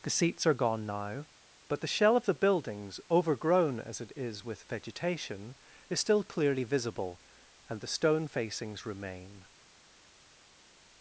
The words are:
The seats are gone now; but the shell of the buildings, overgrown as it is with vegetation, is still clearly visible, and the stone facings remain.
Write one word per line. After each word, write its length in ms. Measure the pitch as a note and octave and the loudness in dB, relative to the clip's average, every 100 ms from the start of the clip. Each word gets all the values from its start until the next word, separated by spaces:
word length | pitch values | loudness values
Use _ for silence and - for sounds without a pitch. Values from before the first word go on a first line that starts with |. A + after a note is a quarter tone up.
The 60 | - | -2
seats 380 | - E3 - E3 | 0 0 2 2
are 60 | |
gone 320 | C3 A#2+ A2 | 4 2 0
now; 400 | G#2+ G2+ G2+ A#2 D3+ - - - - | -4 -6 -6 -8 -12 -20 -20 -20 -6
but 140 | C#3+ | -4
the 60 | D#3+ | -2
shell 300 | - G#3+ A#3+ | 4 6 6
of 80 | |
the 80 | A3 | 2
buildings, 680 | D3+ G3 F#3 C3+ G#2 G2+ - - | 4 4 4 0 -8 -8 -12 2
overgrown 720 | E3+ E3 C3 D#3+ F3+ D#3+ A#2 | 2 4 0 4 4 4 0
as 220 | A#2 A2+ | -6 -10
it 100 | A2+ | -10
is 280 | - B2 G#2 | -6 -6 -6
with 220 | A#2 G#2+ - | -8 -10 -6
vegetation, 840 | A2 - - F3 E3+ - G2+ G#2+ C3 - - - | -8 -8 -6 -4 -4 -6 -10 -10 -16 -20 -20 -6
is 100 | A3 | -2
still 260 | - G#3 | 2 2
clearly 420 | - - C#3+ C3 | 2 2 2 2
visible, 560 | A#2 C#3 A#2 G#2+ F#2 F2+ - - - - - | 0 0 0 -4 -6 -8 -20 -20 -20 -20 -10
and 120 | A2+ | -8
the 60 | A#2+ | -6
stone 400 | - D#3+ D#3 D#3 | 0 2 2 0
facings 580 | C3+ A2+ - A2 G#2 | -4 -4 -6 -8 -8
remain. 640 | A#2 G2 G2 F#2 F#2+ G2+ F#2+ - - - - - - - - - - - - - - - | -8 -8 -8 -10 -14 -18 -20 -20 -20 -20 -20 -20 -20 -20 -20 -20 -20 -20 -20 -20 -20 -20